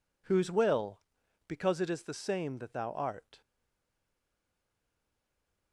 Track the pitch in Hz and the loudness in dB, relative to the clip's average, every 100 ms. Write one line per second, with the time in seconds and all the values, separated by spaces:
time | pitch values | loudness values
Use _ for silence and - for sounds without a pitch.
0 | _ _ - 190 170 185 226 131 104 101 | _ _ 2 2 4 2 4 2 0 -10
1 | _ _ _ _ - 156 190 170 175 165 | _ _ _ _ -14 -2 0 2 0 -2
2 | - 143 - 190 151 127 117 123 117 - | -6 -8 -4 -2 -2 -6 -6 -6 -4 -2
3 | 139 101 _ - _ _ _ _ _ _ | -4 -4 _ -20 _ _ _ _ _ _
4 | _ _ _ _ _ _ _ _ _ _ | _ _ _ _ _ _ _ _ _ _
5 | _ _ _ _ _ _ _ | _ _ _ _ _ _ _